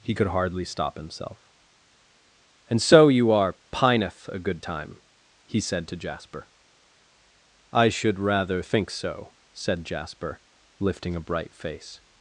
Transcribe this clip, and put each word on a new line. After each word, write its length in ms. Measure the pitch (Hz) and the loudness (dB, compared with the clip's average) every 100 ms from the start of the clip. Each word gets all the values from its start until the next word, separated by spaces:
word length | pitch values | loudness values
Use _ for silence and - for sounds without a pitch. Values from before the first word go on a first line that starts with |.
he 140 | - | -6
could 140 | 104 98 | -2 0
hardly 380 | 92 92 90 | 0 -2 -4
stop 320 | 87 - 73 - | -8 -6 -6 -6
himself. 520 | 78 - - - _ _ _ _ _ _ _ _ _ _ _ _ _ | -16 -14 -14 -16 _ _ _ _ _ _ _ _ _ _ _ _ _
"And 120 | 117 | -2
so 280 | - 160 156 | 8 10 10
you 220 | 127 113 | 6 4
are 260 | 107 95 - _ | 4 2 -2 _
pineth 580 | - 127 120 95 - - | 0 4 4 0 -6 -12
a 100 | 98 | -6
good 240 | 90 85 | -6 -6
time," 400 | - 78 76 - _ _ _ _ | -8 -10 -10 -18 _ _ _ _
he 140 | _ 110 | _ -4
said 280 | - 90 82 | -2 -6 -6
to 100 | 87 | -10
Jasper. 520 | 85 76 - 76 - _ _ _ _ _ _ _ _ _ _ _ _ | -10 -12 -14 -16 -16 _ _ _ _ _ _ _ _ _ _ _ _
"I 160 | 120 113 | 2 2
should 300 | - 113 95 | 2 -2 0
rather 420 | 101 101 95 90 | 0 0 0 -4
think 300 | - 117 95 | -2 -2 -2
so," 400 | - 90 73 - _ _ | -6 -10 -10 -16 _ _
said 320 | - - 90 | -10 -4 -4
Jasper, 540 | 80 80 78 - 85 - _ _ _ _ | -6 -10 -10 -12 -12 -12 _ _ _ _
lifting 360 | 98 87 90 | -4 -4 -6
a 60 | 87 | -8
bright 320 | 76 82 82 | -6 -6 -6
face. 480 | - 85 73 - - _ _ | -12 -12 -12 -16 -20 _ _